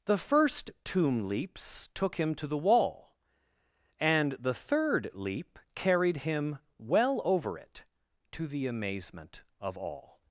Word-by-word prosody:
The 210 0 +4
first 295 - +3
tomb 135 - +1
leaps 100 - -6
took 195 -1 -1
him 155 -2 0
to 150 0 -6
the 150 +1 -2
wall, 205 +11 +3 0.8
and 155 -2 +4
the 130 -1 -2
third 295 - 0
leap 95 - -7 0.2
carried 180 -2 +3
him 150 0 -2 0.2
well 240 - +3
over 185 -1 +1
it, - - -17 0.5
to 160 - -5
the 140 -2 -4
amazement 100 -6 -6 0.2
of - - -6
all. - - -10
155 Hz, 135 wpm, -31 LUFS, 130-190 Hz, 0.8 s, The